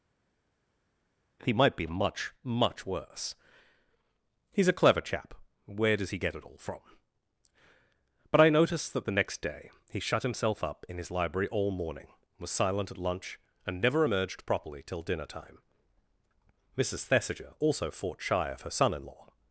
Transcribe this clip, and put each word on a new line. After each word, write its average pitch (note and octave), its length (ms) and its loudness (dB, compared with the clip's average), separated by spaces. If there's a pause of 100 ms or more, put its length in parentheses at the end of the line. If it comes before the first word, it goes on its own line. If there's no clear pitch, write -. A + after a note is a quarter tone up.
(1400)
He B2+ 80 2
might B2+ 240 4
be E2 100 -4
much, F2+ 460 -2 (100)
much A#2 420 0
worse. - 500 -8 (1160)
He's F#3 160 4
a F3 40 2
clever A2 280 6
chap. - 340 -6 (300)
Where G#2+ 320 0
does G2 140 -4
he F#2+ 80 -6
get D#2+ 160 -2
it D2+ 80 -10
all - 160 -20
from?" F2+ 220 -10 (1500)
But D#3 100 8
I D#3+ 100 10
noticed D#3+ 420 4
that - 140 -2
the G#2+ 40 0
next G2 300 0
day - 300 -8 (180)
he G#2+ 100 -6
shut A2+ 220 0
himself A2+ 420 -2
up D2+ 240 -6
in F2 120 -8
his E2+ 120 -10
library F2+ 380 0
all G2+ 220 0
morning, E2+ 380 -6 (300)
was - 120 -10
silent G2 400 0
at F2 80 -12
lunch, F2+ 400 -4 (260)
and F#2 160 -4
never C3+ 240 2
emerged G2 420 0
properly D2+ 380 -4
till E2+ 200 -8
dinner D#2+ 240 -4
time. - 320 -14 (1160)
Missus - 300 -2
Thesiger - 560 0
also C#3 280 0
fought E2+ 320 -6
shy E2+ 280 0
of C2+ 140 -10
her - 80 -8
son A#2+ 220 2
in C#2+ 140 -8
law. - 240 -20 (220)